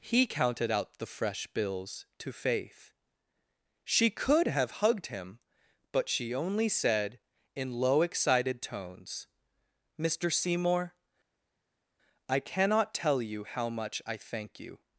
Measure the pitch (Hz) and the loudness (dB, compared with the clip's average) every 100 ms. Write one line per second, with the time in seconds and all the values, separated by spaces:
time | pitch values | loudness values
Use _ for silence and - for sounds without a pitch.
0 | - 240 254 151 123 120 113 104 95 _ | 2 2 2 2 0 2 0 0 -2 _
1 | 110 - 107 98 - 117 101 95 95 - | -10 -2 -2 -2 -6 -2 -2 -2 -6 -12
2 | - _ 139 - 131 117 101 - - _ | -16 _ -10 -4 -2 -2 -4 -18 -20 _
3 | _ _ _ _ _ _ _ _ - - | _ _ _ _ _ _ _ _ -2 2
4 | 226 - - 311 311 139 127 - 214 226 | 2 0 2 4 4 2 0 2 2 2
5 | - 110 90 110 _ _ _ _ _ 135 | -4 -8 -8 -14 _ _ _ _ _ 0
6 | - - 120 123 175 208 226 - 127 107 | 0 -2 -2 -2 -2 0 0 2 2 2
7 | 104 117 _ _ _ - 131 120 127 143 | 0 -6 _ _ _ -6 -4 0 4 4
8 | 170 - 160 127 127 123 - 113 90 92 | 4 2 2 4 2 -4 -6 -8 -8 -12
9 | 92 - - _ _ _ _ _ _ - | -12 -14 -14 _ _ _ _ _ _ -4
10 | 160 - 175 - 180 175 175 180 180 _ | -4 0 -2 0 0 2 2 2 0 _
11 | _ _ _ _ _ _ _ _ _ _ | _ _ _ _ _ _ _ _ _ _
12 | _ _ - 139 - 190 196 214 208 - | _ _ -2 -2 0 0 2 2 0 0
13 | 156 139 110 104 104 - 117 113 110 - | 2 2 0 -4 -6 -4 -2 -4 -6 -8
14 | - 110 - 110 104 - 92 90 _ | -6 -8 -6 -8 -8 -12 -12 -12 _